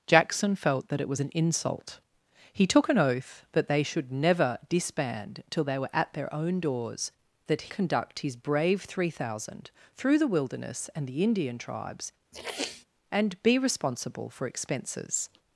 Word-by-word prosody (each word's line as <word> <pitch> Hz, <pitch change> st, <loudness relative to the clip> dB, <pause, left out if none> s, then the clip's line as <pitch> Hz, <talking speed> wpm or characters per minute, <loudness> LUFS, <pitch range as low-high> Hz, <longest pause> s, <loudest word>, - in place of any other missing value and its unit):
Jackson 180 Hz, +5 st, +7 dB
felt 145 Hz, -8 st, 0 dB
that 145 Hz, -1 st, -1 dB
it 145 Hz, -, -4 dB
was 140 Hz, 0 st, -1 dB
an 140 Hz, -, -1 dB
insult. 165 Hz, -1 st, 0 dB, 0.5 s
He 195 Hz, -, +5 dB
took 290 Hz, -, +6 dB
an 315 Hz, -, +5 dB
oath 130 Hz, -3 st, +1 dB
that 160 Hz, -2 st, +2 dB
they 145 Hz, 0 st, +3 dB
should 140 Hz, -3 st, -3 dB
never 160 Hz, -2 st, +3 dB
disband 145 Hz, -, -2 dB
till 160 Hz, -, 0 dB
they 135 Hz, -1 st, -2 dB
were 135 Hz, -1 st, -3 dB
at 160 Hz, -, +1 dB
their 140 Hz, -3 st, -5 dB
own 170 Hz, +5 st, -1 dB
doors; 120 Hz, -8 st, -2 dB, 0.4 s
that 155 Hz, -2 st, 0 dB
conduct 175 Hz, -8 st, -1 dB
his 145 Hz, -5 st, -4 dB
brave 150 Hz, +9 st, +2 dB
three 180 Hz, -2 st, -1 dB
thousand 110 Hz, -7 st, -7 dB, 0.2 s
through 290 Hz, +4 st, +4 dB
the 310 Hz, -4 st, +3 dB
wilderness 130 Hz, -5 st, -2 dB
and 145 Hz, -4 st, -5 dB
the 145 Hz, +9 st, 0 dB
Indian 175 Hz, -, +1 dB
tribes, -, -, -8 dB, 1.0 s
and 200 Hz, -2 st, +1 dB
be 230 Hz, +3 st, +7 dB
responsible 190 Hz, -, -1 dB
for -, -, -6 dB
expenses. -, -, -3 dB
155 Hz, 160 wpm, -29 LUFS, 135-180 Hz, 1.0 s, Jackson